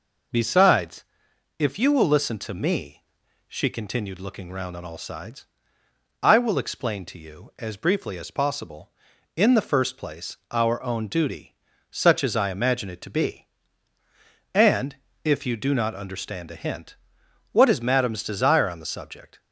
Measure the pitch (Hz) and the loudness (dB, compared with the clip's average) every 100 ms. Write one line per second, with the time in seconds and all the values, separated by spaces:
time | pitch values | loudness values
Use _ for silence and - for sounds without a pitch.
0 | _ _ _ 120 113 180 190 113 87 - | _ _ _ -2 2 6 6 6 0 -14
1 | _ _ _ _ _ _ 143 165 269 285 | _ _ _ _ _ _ -2 2 2 4
2 | 170 147 - 107 - 92 143 165 73 _ | 4 2 2 -6 -6 -4 -2 -2 -6 _
3 | _ _ _ _ _ - 127 - 107 123 | _ _ _ _ _ -4 -4 -2 -4 -4
4 | 101 90 95 - 87 95 92 87 85 82 | -4 -6 -10 -10 -10 -6 -6 -8 -10 -10
5 | - 82 95 131 _ _ _ _ _ _ | -10 -10 -10 -16 _ _ _ _ _ _
6 | _ _ 135 214 240 160 - - 120 101 | _ _ 4 4 4 -2 -4 -4 -4 -4
7 | 90 85 78 76 - - 110 101 165 196 | -8 -14 -14 -16 -18 -8 -8 -2 0 0
8 | - 90 82 - 143 - 87 78 95 _ | -2 -8 -6 -2 -2 -2 -10 -14 -18 _
9 | _ _ _ - 214 240 - 135 127 - | _ _ _ 0 4 4 4 2 2 -4
10 | 82 78 - - _ 117 117 117 127 117 | -10 -10 -14 -16 _ 0 2 0 -2 -4
11 | 107 165 143 82 73 _ _ _ _ - | -2 -2 -2 -4 -12 _ _ _ _ 2
12 | 175 - 127 110 101 92 123 123 95 87 | 4 4 0 0 -2 0 0 0 -4 -10
13 | 107 147 135 - _ _ _ _ _ _ | -6 -2 -2 -6 _ _ _ _ _ _
14 | _ _ _ _ _ 190 220 104 135 - | _ _ _ _ _ 4 4 4 -4 -8
15 | _ _ 156 139 127 113 135 135 110 98 | _ _ 0 0 0 -2 0 0 0 -4
16 | 98 95 - 95 85 98 156 95 - - | -8 -8 -8 -10 -10 -8 -6 -8 -12 -20
17 | _ _ _ _ _ 208 254 147 117 135 | _ _ _ _ _ 4 4 4 2 2
18 | 127 107 - 101 131 156 101 85 78 - | 2 -2 -6 0 4 4 2 -4 -10 -10
19 | 71 - - - _ | -12 -16 -18 -20 _